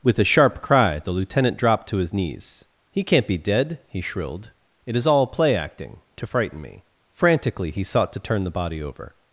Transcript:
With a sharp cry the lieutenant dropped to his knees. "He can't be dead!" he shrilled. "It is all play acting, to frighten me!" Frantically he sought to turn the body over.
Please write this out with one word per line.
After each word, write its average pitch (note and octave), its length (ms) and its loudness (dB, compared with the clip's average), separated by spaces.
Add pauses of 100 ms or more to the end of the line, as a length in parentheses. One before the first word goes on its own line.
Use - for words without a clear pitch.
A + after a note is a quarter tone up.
With B2 140 4
a A2+ 60 4
sharp C3+ 380 4
cry G#2+ 380 2
the F#2 120 -6
lieutenant G2 460 0
dropped A2+ 320 2
to G#2+ 80 -2
his F2+ 160 -2
knees. F2+ 520 -6 (240)
"He G3 140 -4
can't D#3+ 240 2
be F#2+ 100 0
dead!" A#2+ 500 -2
he F#2 140 -6
shrilled. F2 500 -8 (340)
"It A2+ 100 -6
is A#2+ 100 0
all C#3+ 220 4
play D3+ 280 2
acting, D#2 460 -8 (140)
to - 100 -8
frighten A2 380 -4
me!" G#1 240 -16 (260)
Frantically C3+ 600 0
he G2 120 -4
sought G#2 300 0
to G#2+ 60 -8
turn G2 260 -2
the F2 60 -4
body E2 300 -6
over. - 340 -12 (180)